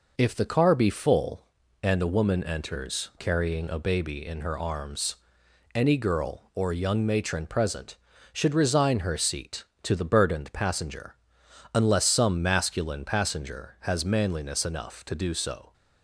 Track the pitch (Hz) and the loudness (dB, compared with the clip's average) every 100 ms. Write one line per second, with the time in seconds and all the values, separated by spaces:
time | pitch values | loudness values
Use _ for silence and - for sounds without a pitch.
0 | _ - 120 - 104 - 175 156 107 - | _ 0 0 0 0 4 4 6 4 4
1 | 143 98 - - _ _ _ _ 98 92 | 4 4 2 -8 _ _ _ _ 0 2
2 | 87 98 104 90 82 80 - 65 65 - | 2 2 2 2 0 -6 -6 -8 -6 -8
3 | - _ - 85 85 80 80 80 95 90 | -10 _ -2 0 0 -2 -4 -4 0 0
4 | 78 71 76 80 76 73 82 76 71 71 | -2 -8 -8 -8 -6 -4 -4 -6 -8 -6
5 | - - _ _ _ _ _ 117 139 143 | -6 -8 _ _ _ _ _ 2 4 4
6 | 107 82 67 - _ - 92 85 95 107 | 2 0 -2 -8 _ -4 -2 0 0 2
7 | 110 110 104 82 80 - 107 69 67 - | 2 0 0 -6 -2 0 0 -2 -12 -20
8 | _ _ - - 160 151 139 143 139 120 | _ _ -14 -2 0 2 4 4 4 2
9 | 90 78 - 71 - - - _ - 87 | 0 -2 -2 -4 -10 -14 -14 _ -2 -2
10 | 82 110 92 78 73 - 98 - 78 - | 4 4 4 0 -6 -4 -2 -2 -6 -10
11 | - _ _ _ _ - - 117 110 98 | -16 _ _ _ _ -20 -2 2 4 4
12 | - - 113 87 87 92 - - 80 71 | 4 4 2 2 2 2 0 -4 -6 -8
13 | 69 107 98 80 69 - - - - 90 | -4 -2 -2 -4 -8 -12 -14 -10 -4 -2
14 | 87 107 101 82 71 69 87 80 58 - | 0 0 0 -2 -4 -4 -4 -6 -10 -14
15 | - 80 90 82 - 60 - _ _ _ | -10 -4 -2 -2 -6 -8 -14 _ _ _